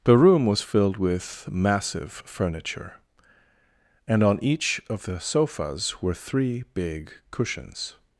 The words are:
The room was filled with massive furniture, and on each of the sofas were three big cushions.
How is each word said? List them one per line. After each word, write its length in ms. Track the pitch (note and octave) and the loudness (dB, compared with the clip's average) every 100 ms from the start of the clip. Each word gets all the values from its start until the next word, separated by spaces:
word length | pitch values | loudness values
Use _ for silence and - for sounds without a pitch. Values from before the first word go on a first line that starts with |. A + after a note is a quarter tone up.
The 140 | - A#2+ | 8 8
room 300 | F3 F3 A2+ | 8 6 4
was 160 | G2+ | 0
filled 340 | - A2 G2+ F#2+ | 0 2 2 2
with 500 | F#2 F2+ - - - | -2 -2 -6 -14 -8
massive 600 | F#2 G2 G2+ - - D2 - | 0 2 0 -2 -8 -10 -14
furniture, 760 | - - F2+ E2 - - F2+ - _ _ _ _ _ _ _ _ _ _ - | -18 -4 -4 -4 -10 -12 -14 -18 _ _ _ _ _ _ _ _ _ _ 0
and 160 | A2 | 4
on 140 | G#2 G2+ | 4 2
each 360 | C3+ D#3 - - - | 0 -2 -2 -4 -6
of 160 | G#2+ | -8
the 160 | - F2+ | -6 -8
sofas 840 | - D3+ D#3 - D2+ C#2+ - - | -2 0 0 -2 -6 -6 -8 -4
were 120 | F#2 | -4
three 500 | E2+ - C3+ C3 A#2+ B2 | -4 -4 -2 -2 -4 -8
big 400 | - E2+ D#2 D#2+ - _ | -6 -6 -6 -12 -20 _
cushions. 680 | - A#2 - - - - - _ | -4 -4 -4 -12 -14 -14 -16 _